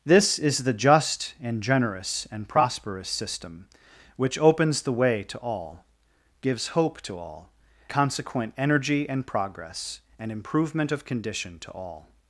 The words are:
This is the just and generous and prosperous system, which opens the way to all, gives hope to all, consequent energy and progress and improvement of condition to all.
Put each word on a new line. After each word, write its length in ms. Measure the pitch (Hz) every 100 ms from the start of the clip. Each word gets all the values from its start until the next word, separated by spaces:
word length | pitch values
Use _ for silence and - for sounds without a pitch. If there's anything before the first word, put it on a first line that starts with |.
This 360 | 139 185 208 -
is 240 | 147 131
the 100 | 127
just 640 | 104 127 156 - - - -
and 180 | 120 113
generous 640 | 101 135 117 92 - - -
and 160 | 107 104
prosperous 600 | 151 123 - 110 95 92
system, 580 | - 104 - 92 82 95 _ - - -
which 240 | - 131 -
opens 420 | 156 160 160 139
the 120 | -
way 300 | 120 127 107
to 120 | 98 -
all, 480 | 120 104 80 85 _ _ _ _ _ _
gives 320 | 131 117 -
hope 260 | 170 160 -
to 180 | - 90
all, 320 | 85 78 90 _ _ _ -
consequent 680 | 143 139 - - 131 110 -
energy 500 | 139 147 131 143 143
and 160 | 135 123
progress 760 | 107 98 90 82 - - - _ -
and 140 | 113
improvement 600 | 110 101 156 160 160 147
of 120 | 147
condition 540 | - 123 107 101 92 85
to 120 | -
all. 360 | 92 92 78 80 _